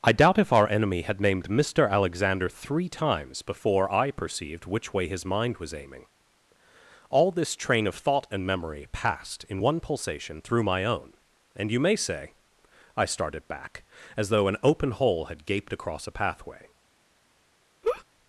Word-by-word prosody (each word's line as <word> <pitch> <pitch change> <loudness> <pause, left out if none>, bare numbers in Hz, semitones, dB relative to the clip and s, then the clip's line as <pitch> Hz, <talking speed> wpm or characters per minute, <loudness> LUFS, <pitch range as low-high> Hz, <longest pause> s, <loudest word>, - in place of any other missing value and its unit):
I 115 - +8
doubt 185 - +8
if 205 - +3
our 105 - +8
enemy 105 -5 +1
had 100 +2 -4
named 95 -4 +2
Mister 115 +9 +3
Alexander 95 -1 +1
three 160 +5 -3
times 80 - -2
before 95 0 0
I 135 - +3
perceived 85 - -7
which 105 +3 -5
way 90 -2 +1
his 95 -1 -6
mind 110 +5 -1
was 80 -3 -9
aiming 70 -2 -15 1.1
all 170 - +6
this 170 -6 -2
train 115 -5 +2
of 95 - -1
thought 140 -1 +1
and 95 -2 -4
memory 80 -6 -4
passed - - -3
in 95 -1 -7
one 145 +10 +2
pulsation 105 - -6
through 120 +5 +1
my 95 -1 +1
own - - -3 0.4
and 105 +2 -4
you 120 +3 +1
may 200 +7 +4
say 210 - -4 0.6
I - - +2
started - - -4
back - - -11 0.3
as 105 -2 -2
though 105 -3 +4
an 95 - 0
open 145 +4 +3
hole - - +1
had - - -14
gaped - - -3
across - - -7
a - - -10
pathway. - - -5
100 Hz, 165 wpm, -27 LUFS, 95-130 Hz, 1.1 s, I